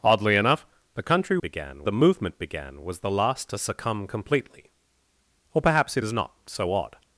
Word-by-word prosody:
Oddly 105 -1 +6
enough, 100 - +4 0.3
the - - -6
country 185 +3 +2
began 70 - -9
the 105 - -1
movement 125 - +3
began 70 0 -9
was 90 +1 -8
the 100 - -4
last 100 +1 0
to - - -5
succumb 105 -4 -3
completely. 120 +6 -3 0.8
Or 160 - +3
perhaps 155 -1 +3
it - - +1
is 110 0 -4
not 115 - -2
so - - -3
odd. - - -2
105 Hz, 175 wpm, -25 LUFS, 90-150 Hz, 0.8 s, Oddly